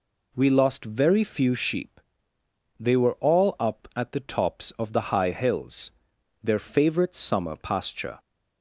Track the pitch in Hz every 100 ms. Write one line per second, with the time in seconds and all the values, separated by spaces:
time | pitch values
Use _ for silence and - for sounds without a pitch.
0 | _ _ _ 127 135 135 135 - 113 110
1 | 147 208 208 - 127 123 - 98 - _
2 | _ _ _ _ _ _ _ _ 113 127
3 | 123 - 139 175 196 - 117 - - -
4 | 120 131 - - 90 - - - 110 110
5 | - 104 92 87 123 90 60 - - _
6 | _ _ _ _ 110 104 - - 151 160
7 | 180 - - 101 85 76 - 95 - -
8 | 67 - _ _ _ _